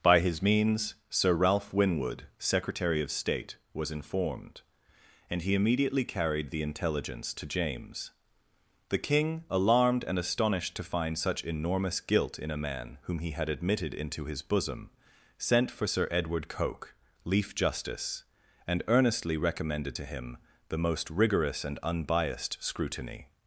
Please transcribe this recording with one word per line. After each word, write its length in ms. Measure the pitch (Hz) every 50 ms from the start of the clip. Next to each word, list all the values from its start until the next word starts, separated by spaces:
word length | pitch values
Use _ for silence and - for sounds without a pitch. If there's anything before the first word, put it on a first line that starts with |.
| -
By 160 | 87 90 87
his 220 | 87 90 82 78
means, 540 | 92 101 107 107 107 110 107 110 - - - _ _ _
Sir 220 | - - - 92 87
Ralph 400 | 82 90 92 101 101 - - -
Winwood, 500 | 98 101 95 87 76 65 62 58 - - - _ _
secretary 640 | - - - 92 - - 98 - 92 85 82 76 76
of 80 | 69
state, 440 | - - - - 76 64 58 - - _ _ _
was 200 | _ 78 78 73
informed; 720 | 78 76 73 - - 95 90 78 64 55 50 50 - - _ _ _ _ _ _ _ _ - - - _ _ _
and 140 | 87 90 82
he 100 | 95 98
immediately 500 | 98 101 110 123 127 139 131 135 139 123
carried 460 | - - 98 85 80 76 78 76 67
the 140 | 76 78 76
intelligence 720 | 76 73 - 92 82 76 73 71 - 64 58 57 - -
to 100 | - -
James. 640 | 76 - 90 85 76 65 58 - 67 - - - - _ _ _ _ _ _ _ _ _ _ _ _ _ _ _ _
The 80 | 98
king, 460 | 92 - - 143 151 151 160 160 160 165
alarmed 560 | _ 95 95 95 104 117 123 123 123 123 123 -
and 100 | - 98
astonished 580 | 90 87 - - - 113 107 104 90 - - -
to 80 | - 87
find 360 | - - 87 80 80 80 80
such 240 | - 95 87 - -
enormous 560 | 82 82 76 78 87 92 95 95 92 90 -
guilt 400 | _ - 107 101 73 67 - -
in 100 | 73 78
a 80 | 78
man 400 | 76 73 71 67 64 60 60 65 69 _
whom 160 | - 87 80
he 120 | 82 82
had 160 | 73 82 80
admitted 460 | 73 76 69 85 92 104 98 87 73 -
into 320 | - 78 73 - - 71
his 160 | 73 73 69
bosom, 480 | - _ 104 101 - - 64 57 52 52 _ _ _ _ _ _ _ _ _
sent 320 | _ - - 120 120 127 123
for 160 | - - 107
Sir 240 | 98 - 95 85 -
Edward 380 | 82 87 82 80 82 82 78
Coke, 480 | - - - 85 69 - - - - - _ _ _ _ _ _
leaf 280 | 85 92 104 98 - -
justice, 720 | - 92 78 - - - - 58 - - - - - - _ _ _ _ _ _ _ _
and 160 | - 90 87 -
earnestly 480 | - 117 127 131 120 - - - 85 80
recommended 640 | 76 78 85 - - 80 78 76 76 71 71 67
to 100 | - 73
him 320 | 71 76 65 62 60 62 - - _ _ _ _ _
the 80 | 80
most 320 | 80 85 85 82 - - -
rigorous 560 | 80 87 110 110 101 87 78 71 69 - -
and 140 | 73 71 -
unbiased 760 | - 82 87 82 78 76 82 85 82 73 64 - - - - -
scrutiny. 680 | - - - - 82 71 - 67 65 58 55 55 - _ _ _ _